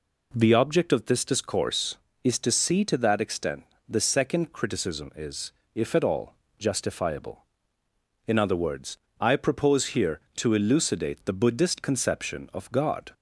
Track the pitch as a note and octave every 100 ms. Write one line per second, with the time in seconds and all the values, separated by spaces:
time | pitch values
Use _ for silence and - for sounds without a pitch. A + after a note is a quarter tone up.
0 | _ _ _ A#2+ A2+ A2+ C#3 E3 E3+ B2+
1 | - B2 - C3 - G2 B1 - - -
2 | _ _ B2+ A#2 B2+ - - F3+ G#3 C#3+
3 | A#2 G#2 G#2+ - F2+ D2 _ _ - A2
4 | - C#3+ B2+ E3+ D#3+ - G#2+ - G2 D2+
5 | C#2 D2+ D2+ C#2+ - _ _ A2+ A2 E3
6 | B2+ D2 G#1+ _ _ _ G#2 F#2+ G#2 -
7 | F2 C#2+ A1 - _ _ _ _ _ _
8 | _ _ - A2 G2+ F2+ E2 C#2 - -
9 | _ _ A2 C#3+ - C3+ C#3+ C#3 - B2+
10 | F2 D2+ _ - B2 G#2+ G#2 D3 - F2+
11 | D2+ D2 - F#2+ A#2+ A#2 F3+ - - C3
12 | - D#2+ - D2 C#2 F2+ - C3 D3 -
13 | - _